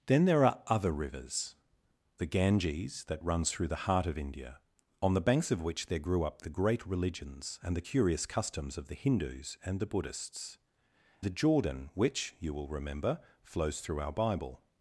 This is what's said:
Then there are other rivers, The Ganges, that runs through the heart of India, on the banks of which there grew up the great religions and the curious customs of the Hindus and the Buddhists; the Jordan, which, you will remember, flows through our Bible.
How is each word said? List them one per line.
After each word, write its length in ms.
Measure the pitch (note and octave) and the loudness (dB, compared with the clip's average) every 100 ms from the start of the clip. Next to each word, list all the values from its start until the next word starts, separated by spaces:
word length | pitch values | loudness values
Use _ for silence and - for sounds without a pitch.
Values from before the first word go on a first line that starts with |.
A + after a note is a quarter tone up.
| - | 4
Then 180 | C3+ | 6
there 200 | F3+ D#3 | 8 8
are 180 | C3 - | 6 4
other 260 | - A2+ F#2 | 0 2 2
rivers, 640 | D2 C#2+ C2 B1+ - - - _ _ _ _ _ _ | 0 -4 -6 -8 -8 -8 -12 _ _ _ _ _ _
The 80 | |
Ganges, 760 | F2 F#2+ F#2+ G2+ E2+ D2 C#2 - | 0 4 6 6 2 -2 -6 -10
that 200 | - D#2 | -8 -4
runs 280 | E2+ E2+ D#2+ | 0 2 0
through 160 | - E2+ | 0 -2
the 200 | E2 - | -2 2
heart 200 | F#2 E2+ | 2 2
of 100 | D2+ | -4
India, 400 | C#2+ C2+ B1 C2 _ _ _ _ | -6 -8 -14 -16 _ _ _ _
on 140 | F#2+ | 2
the 140 | F#2+ F2+ | 4 4
banks 240 | C#3 - | 2 2
of 100 | F#2+ | -2
which 240 | E2 D#2+ | -2 -4
there 160 | - E2+ | -4 -4
grew 220 | D#2+ F2+ | 2 2
up 180 | D#2 - | 0 -4
the 80 | E2+ | -10
great 360 | D#2+ G2+ A#2 - | 0 0 0 -2
religions 720 | F#2 F2+ E2+ C#2+ C2+ - - | -2 -2 -4 -12 -12 -12 -10
and 160 | F2 F2 | -4 -4
the 100 | |
curious 400 | - C3+ F#2+ D#2+ | 0 2 4 2
customs 520 | - - - - C#2 - | -2 -4 -4 -6 -8 -10
of 100 | C#2+ | -10
the 80 | |
Hindus 640 | - C#3 A#2 C#2 B1+ C#2+ - | -2 0 2 0 -8 -14 -10
and 160 | - F#2 | -6 -4
the 100 | G2+ | -2
Buddhists; 680 | G2 C#2+ - - - - - _ _ _ _ _ _ | -2 -4 -8 -12 -12 -14 -16 _ _ _ _ _ _
the 80 | G2+ | -6
Jordan, 600 | F#2 D3+ D3+ F2+ C2+ C#2 | 0 2 4 0 -6 -8
which, 420 | F2+ C3+ - - _ | 0 0 0 -8 _
you 140 | D#2+ | -6
will 140 | D2 C#2+ | -4 -6
remember, 520 | D2 C#2+ C#2+ G2+ E3 - _ | -6 -6 -2 -2 -2 -8 _
flows 380 | - - D#2 - | -10 -2 -2 -2
through 200 | - D2 | -4 -4
our 120 | D2+ | -4
Bible. 500 | D2+ A2 F#2 C2+ C2 _ _ | -2 -2 -2 -6 -12 _ _